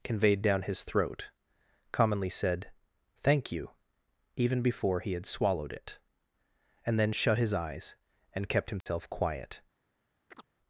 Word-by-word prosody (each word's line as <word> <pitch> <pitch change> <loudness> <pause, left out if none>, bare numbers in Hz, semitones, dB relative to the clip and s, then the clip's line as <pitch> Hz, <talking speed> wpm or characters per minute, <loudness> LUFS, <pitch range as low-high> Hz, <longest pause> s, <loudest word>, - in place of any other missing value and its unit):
conveyed 105 -3 +3
down 100 -3 +3
his 95 -1 -1
throat: - - -1 0.6
commonly 105 -4 +3
said, 90 0 0 0.5
"Thank 140 -2 +3
you," - - -5 0.7
even 125 +1 +2
before 100 -7 +1
he 95 - -3
had 90 +1 -5
swallowed 90 -9 +1
it; - - -12 0.9
and 115 -1 +2
then 110 0 +4
shut 110 +1 +3
his 115 -3 +2
eyes, 85 -5 -3 0.4
and 100 0 -4
kept - - +1
himself 90 -4 -4
quiet. - - -4
100 Hz, 130 wpm, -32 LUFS, 95-115 Hz, 0.9 s, then